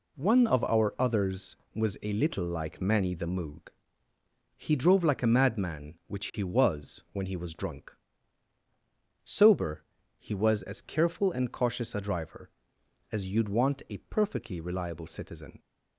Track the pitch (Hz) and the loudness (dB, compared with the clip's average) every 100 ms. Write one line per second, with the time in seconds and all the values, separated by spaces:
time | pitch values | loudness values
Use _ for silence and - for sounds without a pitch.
0 | _ - 156 254 240 127 - 113 107 - | _ -4 2 4 4 2 2 2 2 0
1 | 127 113 95 95 - - _ 110 110 92 | 0 2 2 -2 -8 -14 _ -2 -2 -2
2 | 107 104 131 - 87 85 80 - 92 107 | -4 0 0 -2 -2 -2 -4 -2 0 2
3 | 92 85 85 92 78 78 - _ _ _ | 2 -2 -2 -2 -4 -10 -20 _ _ _
4 | _ _ _ _ _ _ - 143 147 190 | _ _ _ _ _ _ -2 2 4 4
5 | 165 135 117 120 131 107 90 76 73 - | 4 2 4 4 4 2 -4 -4 -12 -16
6 | _ 101 - - 92 104 120 76 - - | _ -8 -6 -4 0 2 2 0 -8 -12
7 | _ 101 95 92 85 80 92 71 - _ | _ -6 -4 -4 -6 -4 -6 -6 -16 _
8 | _ _ _ _ _ _ _ _ _ _ | _ _ _ _ _ _ _ _ _ _
9 | _ _ - - 220 151 82 76 _ _ | _ _ -6 6 6 6 0 -4 _ _
10 | _ _ - 98 110 107 - 101 - - | _ _ -6 0 2 2 -2 -8 -6 0
11 | 170 - 196 127 120 - 123 - 117 123 | 0 2 -2 0 -4 0 -2 -2 -4 -4
12 | 101 90 80 - - _ _ _ _ _ | -2 -2 -4 -12 -18 _ _ _ _ _
13 | _ 107 95 104 104 104 135 139 - 101 | _ -4 -2 -2 0 0 0 -2 -8 -12
14 | _ - 208 - - 90 82 92 87 85 | _ -2 -2 -4 -6 -6 -4 -4 -4 -6
15 | 78 - 90 82 69 - _ _ _ | -10 -10 -10 -10 -12 -16 _ _ _